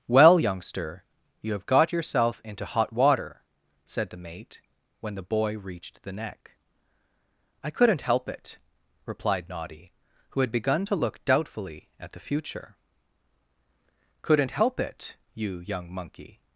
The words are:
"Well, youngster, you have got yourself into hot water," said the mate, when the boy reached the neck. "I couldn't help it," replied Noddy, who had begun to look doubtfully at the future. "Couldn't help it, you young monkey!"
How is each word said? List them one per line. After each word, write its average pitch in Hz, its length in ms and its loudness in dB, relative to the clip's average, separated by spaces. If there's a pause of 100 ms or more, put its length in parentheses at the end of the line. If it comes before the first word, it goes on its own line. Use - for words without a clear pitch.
"Well, 156 320 10
youngster, 92 640 -4 (380)
you 110 120 -4
have 101 140 -6
got 143 240 6
yourself 123 540 0
into 107 200 -8
hot 110 280 0
water," 113 500 2 (420)
said 107 260 -4
the 90 120 -12
mate, 87 380 -14 (400)
when 104 140 -6
the 95 140 -10
boy 107 280 0
reached 95 460 -12
the 95 100 -8
neck. 107 420 -10 (1080)
"I 151 60 -4
couldn't 226 320 2
help 123 260 0
it," - 300 -12 (460)
replied 95 440 -2
Noddy, 82 440 -10 (360)
who 131 120 -2
had 120 120 0
begun 135 320 0
to 202 100 -2
look 131 300 -4
doubtfully 104 640 -2 (100)
at - 140 -12
the - 80 -12
future. - 560 -6 (1400)
"Couldn't 143 300 4
help 233 280 0
it, - 380 -8 (160)
you 98 280 -4
young 87 300 -6
monkey!" 87 500 -12 (140)